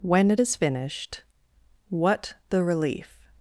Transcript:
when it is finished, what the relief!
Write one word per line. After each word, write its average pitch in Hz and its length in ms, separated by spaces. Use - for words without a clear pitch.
when 190 300
it 214 100
is 247 160
finished, 135 680
what 175 460
the 185 140
relief! 165 640